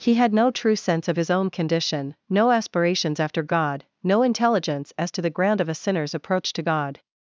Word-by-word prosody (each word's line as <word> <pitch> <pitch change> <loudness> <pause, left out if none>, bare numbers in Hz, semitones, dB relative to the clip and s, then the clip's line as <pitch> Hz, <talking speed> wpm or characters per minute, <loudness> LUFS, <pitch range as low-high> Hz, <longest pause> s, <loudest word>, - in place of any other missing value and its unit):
He 235 -1 +4
had 240 -2 +4
no 225 +4 +5
true 230 -3 +1
sense 175 -5 -2
of 170 - 0
his 170 0 -1
own 190 +1 +1
condition; 160 -4 -2
no 210 +5 +4
aspirations 175 -8 +1
after 155 +1 -1
God; 150 -3 -1 0.2
no 200 +6 +3
intelligence 215 - +1
as 170 +3 -3
to 195 - -5
the 170 - 0
ground 190 +5 +1
of 170 - -2
a 160 - -3
sinner's 165 -5 -3
approach 185 +3 -2
to 165 - -5
God. 150 -4 -2
175 Hz, 210 wpm, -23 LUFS, 160-210 Hz, 0.2 s, no